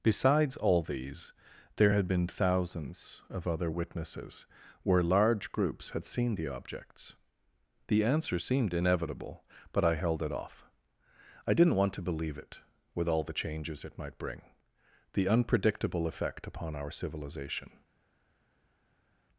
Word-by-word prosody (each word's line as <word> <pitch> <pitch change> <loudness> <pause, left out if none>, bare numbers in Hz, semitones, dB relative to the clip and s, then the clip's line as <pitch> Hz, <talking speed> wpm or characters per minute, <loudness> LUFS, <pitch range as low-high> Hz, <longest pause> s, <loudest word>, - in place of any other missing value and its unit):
Besides 135 +6 +5
all 85 -2 +4
these, 70 -3 -7 0.4
there 105 -1 +6
had 100 -3 +3
been 90 -2 +2
thousands 90 -4 -1
of 90 -2 -7
other 85 -1 0
witnesses, 85 0 -5 0.4
where 90 -1 +5
large 100 +5 +4
groups - - -2
had - - -5
seen 120 -3 0
the 80 -4 -3
objects. 65 -3 -9 0.7
The 105 0 +4
answer 135 - +2
seemed 110 0 +1
inevitable, 85 -3 0 0.3
but - - +3
I 85 0 +5
held 80 -1 -1
it 75 -1 -2
off. - - -8 0.8
I - - +4
didn't 170 - +7
want 100 0 +3
to 95 - -4
believe 80 -4 -3
it, 75 - -13 0.3
with 85 -1 -1
all 80 -1 +2
the - - -8
changes 80 -1 -4
it - - -12
might - - -9
bring, - - -7 0.7
the 95 -1 +2
unpredictable 110 -6 +2
effect 80 - -4
upon 80 -2 -7
our 70 0 -6
civilization. 70 -3 -6
85 Hz, 140 wpm, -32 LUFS, 80-100 Hz, 0.8 s, didn't